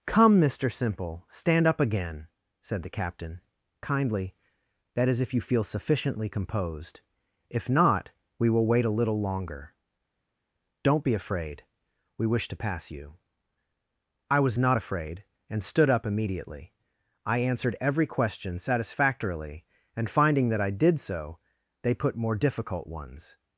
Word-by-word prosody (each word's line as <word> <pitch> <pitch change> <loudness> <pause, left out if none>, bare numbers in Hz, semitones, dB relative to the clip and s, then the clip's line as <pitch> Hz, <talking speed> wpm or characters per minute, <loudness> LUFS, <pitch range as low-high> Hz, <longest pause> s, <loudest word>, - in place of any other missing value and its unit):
"Come, 220 -2 +8
Mister 140 -4 +3
Simple, 95 -8 -4
stand 165 -2 +3
up 160 - +3
again," 90 - -2 0.3
said - - -5
the - - -10
captain, 85 0 -7 0.4
kindly, 110 -10 -2 0.6
"that 125 +1 +2
is 130 -1 +2
if 130 - -2
you 125 -2 +1
feel 120 -1 +1
sufficiently 110 +2 -1
composed: 95 -6 -6 0.5
if - - -4
not, - - +4 0.3
we 115 - +4
will 115 0 +3
wait 120 +2 +4
a 110 -2 0
little 110 -2 +1
longer. 90 -7 -6 1.1
Don't 145 +1 +3
be 130 - +2
afraid, 90 -7 -5 0.5
we 115 - -1
wish 115 0 0
to - - -8
pass 90 -8 -4
you." 75 +2 -14 1.1
I 145 0 +5
was 125 -4 +2
not 130 0 +4
afraid, 90 -3 -5 0.3
and 110 -3 -3
stood 155 +5 +4
up 115 -3 +3
immediately. 105 -3 -5 0.5
I 115 +2 0
answered 125 0 0
every 145 +4 +2
question 100 -8 -3
satisfactorily, 105 - -1 0.3
and 115 -1 -3
finding 150 -5 +4
that 110 -1 0
I 100 -1 0
did 155 - +3
so, 80 - -5 0.5
they 120 - +2
put 140 -4 -2
more 115 -1 -1
difficult 115 -7 -2
ones. 75 -2 -12
110 Hz, 145 wpm, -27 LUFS, 90-130 Hz, 1.1 s, Come